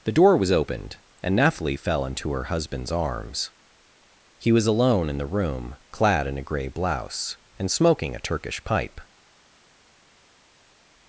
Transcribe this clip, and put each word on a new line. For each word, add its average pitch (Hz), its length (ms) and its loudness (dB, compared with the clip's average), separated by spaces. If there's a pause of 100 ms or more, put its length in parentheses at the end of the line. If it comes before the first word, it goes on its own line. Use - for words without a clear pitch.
The 117 80 -2
door 175 240 8
was 95 160 2
opened, 62 460 0 (240)
and 92 140 0
Nathalie 101 420 2
fell 73 300 -2
into 67 260 -6
her 65 140 -4
husband's 71 460 -4
arms. 64 600 -4 (840)
He 117 140 2
was 113 140 4
alone 107 440 4
in 71 80 -2
the 69 80 -2
room, 71 500 -4 (160)
clad 92 340 2
in 69 120 -4
a 69 60 -6
gray 67 260 -4
blouse, 76 680 -6 (200)
and 95 120 -4
smoking 143 460 2
a - 40 -10
Turkish - 440 -6
pipe. - 380 -4 (2000)